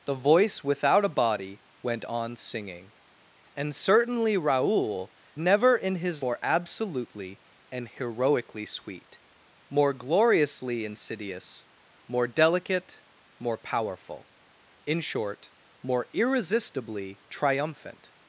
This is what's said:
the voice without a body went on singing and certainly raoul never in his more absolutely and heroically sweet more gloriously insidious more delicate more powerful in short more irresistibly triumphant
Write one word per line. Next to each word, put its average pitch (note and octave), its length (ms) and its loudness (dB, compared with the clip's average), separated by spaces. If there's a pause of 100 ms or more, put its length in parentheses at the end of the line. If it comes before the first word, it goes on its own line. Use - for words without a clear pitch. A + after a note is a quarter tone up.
the C#3+ 100 -2
voice D#3 480 4
without C#3+ 420 4
a G3 40 0
body G#2+ 520 0 (200)
went A#2 240 -2
on A#2 320 -6
singing G2 560 -8 (600)
and D3 220 -4
certainly A3+ 640 4
raoul C3+ 760 2 (280)
never G3+ 360 4
in F#3+ 200 -2
his E3 280 -4
more B2 220 -2
absolutely C3 1000 -4 (320)
and B2 160 -8
heroically A#2+ 760 -2
sweet - 560 -12 (480)
more C#3+ 240 2
gloriously C#3 920 2
insidious G#2 840 -8 (400)
more B2 200 0
delicate F3 760 0 (360)
more A#2 200 -2
powerful F#2+ 760 -6 (540)
in D#3+ 140 0
short G#2+ 500 -6 (320)
more B2+ 300 0
irresistibly D3+ 1200 -2
triumphant C#3+ 800 -4 (180)